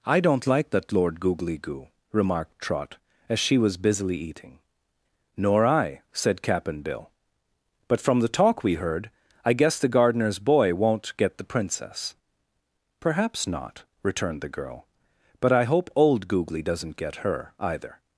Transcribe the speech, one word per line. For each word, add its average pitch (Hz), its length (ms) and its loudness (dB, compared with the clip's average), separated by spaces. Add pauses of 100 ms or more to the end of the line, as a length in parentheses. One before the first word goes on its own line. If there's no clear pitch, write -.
"I - 160 2
don't 151 280 2
like 135 240 2
that - 200 0
Lord 87 280 2
Googly 85 400 -2
Goo," 67 300 -10 (220)
remarked 92 480 0
Trot - 380 -6 (320)
as 110 100 0
she 135 200 2
was 104 180 2
busily 95 400 0
eating. 78 400 -12 (800)
"Nor 101 260 4
I," 117 380 0 (100)
said - 300 -2
Cap'n 85 400 -2
Bill. 69 300 -10 (760)
"But 117 140 2
from 123 180 4
the 113 100 2
talk 220 340 2
we 92 120 2
heard 85 360 -6 (340)
I 120 80 4
guess 147 240 2
the 143 100 0
gardener's 117 520 2
boy 107 340 4
won't 107 440 -2
get 98 200 -2
the - 60 -14
Princess." - 720 -8 (840)
"Perhaps 175 460 -2
not," 73 380 -8 (180)
returned 87 400 -4
the 76 80 -10
girl; 65 380 -12 (520)
"but 127 120 2
I 123 140 4
hope 165 300 0
old 139 320 4
Googly 80 360 -2
doesn't 82 340 -4
get 78 200 -8
her, 78 420 -4
either." 82 400 -6 (180)